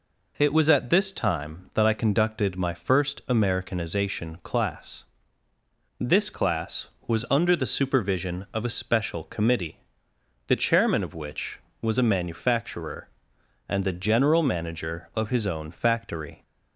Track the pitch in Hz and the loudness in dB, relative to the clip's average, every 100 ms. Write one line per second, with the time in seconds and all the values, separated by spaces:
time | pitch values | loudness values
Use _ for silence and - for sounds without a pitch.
0 | _ _ _ _ 143 156 151 143 123 180 | _ _ _ _ 2 4 4 2 4 2
1 | 202 - 110 80 76 80 - - 110 107 | 2 0 0 0 -4 -10 -4 2 2 4
2 | 110 101 110 - 101 90 90 85 - 135 | 2 2 0 0 -2 0 -2 -4 0 2
3 | 143 - - 120 98 92 - 90 82 101 | 2 -8 -2 2 2 0 -2 -4 -2 0
4 | 101 - 82 82 - 120 101 73 - - | -2 -4 -8 -10 -4 -2 -2 -4 -16 -16
5 | - _ _ _ _ _ _ _ _ _ | -18 _ _ _ _ _ _ _ _ _
6 | 123 185 - - 95 82 87 - - _ | 2 2 0 0 0 0 -4 -8 -10 _
7 | - 110 - 139 175 170 127 - 135 135 | -2 -2 2 2 2 0 0 -2 2 2
8 | 98 92 90 87 98 110 117 - - 113 | 2 -2 -2 -4 -6 -4 -2 -4 0 0
9 | - 85 - - 113 120 82 - _ _ | 0 -6 -6 0 2 2 -2 -10 _ _
10 | _ _ _ _ _ 127 - 170 226 127 | _ _ _ _ _ 0 2 2 2 0
11 | 87 80 73 - - - _ _ 113 110 | -2 -6 -8 -6 -10 -12 _ _ 0 2
12 | 120 98 87 85 - 117 - - 80 76 | 2 2 0 -2 0 0 -2 -8 -8 -8
13 | - _ _ _ _ _ - 98 92 87 | -14 _ _ _ _ _ -4 -2 -2 -2
14 | 98 113 143 165 151 87 85 82 82 82 | 0 2 4 2 2 -2 -4 -6 -6 -8
15 | - - 110 123 104 80 78 - 120 117 | -6 -6 -2 -2 -2 -2 -6 -2 0 0
16 | - 82 78 80 _ _ _ | -4 -8 -8 -12 _ _ _